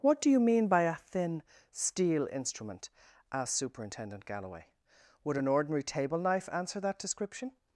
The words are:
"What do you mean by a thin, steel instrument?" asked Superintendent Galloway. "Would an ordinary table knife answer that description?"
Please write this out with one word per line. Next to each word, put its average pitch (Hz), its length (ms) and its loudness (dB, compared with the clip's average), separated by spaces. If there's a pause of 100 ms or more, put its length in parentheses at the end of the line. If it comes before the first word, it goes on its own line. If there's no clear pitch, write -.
"What 294 180 4
do 294 120 4
you 269 80 8
mean 233 280 6
by 185 140 6
a 165 140 2
thin, 170 480 -4 (260)
steel 160 640 0
instrument?" 110 580 -8 (420)
asked 127 220 -4
Superintendent 104 720 -6
Galloway. 92 480 -10 (500)
"Would 147 140 -2
an 135 100 0
ordinary 147 360 0
table 147 340 -2
knife 185 340 -2
answer 180 280 -6
that 196 180 -4
description?" 214 540 -8 (240)